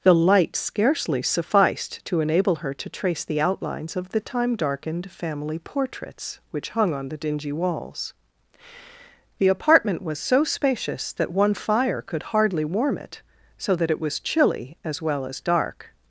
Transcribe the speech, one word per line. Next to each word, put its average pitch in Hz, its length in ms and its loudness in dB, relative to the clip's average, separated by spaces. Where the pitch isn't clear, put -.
The 180 120 8
light 175 400 4
scarcely 202 640 0
sufficed - 840 0
to 165 160 0
enable 165 360 2
her 143 160 -4
to - 160 -10
trace - 340 -4
the 147 160 -2
outlines 156 560 -2
of 185 140 -4
the 214 100 -2
time 240 360 -2
darkened 160 560 -4
family 156 480 -6
portraits - 800 -8
which - 220 -6
hung 214 200 2
on 139 180 -4
the 151 80 -8
dingy 151 340 -4
walls. 160 640 -4
The 196 100 4
apartment 190 540 4
was 156 160 -6
so 269 260 2
spacious - 720 -2
that - 180 -2
one 202 220 4
fire 208 480 0
could 151 220 -6
hardly 190 420 2
warm 202 320 0
it, - 240 -14
so 190 160 2
that 165 160 0
it 151 80 0
was 151 200 -4
chilly 160 640 0
as 156 200 -6
well 147 200 -2
as 131 160 -8
dark. - 520 -2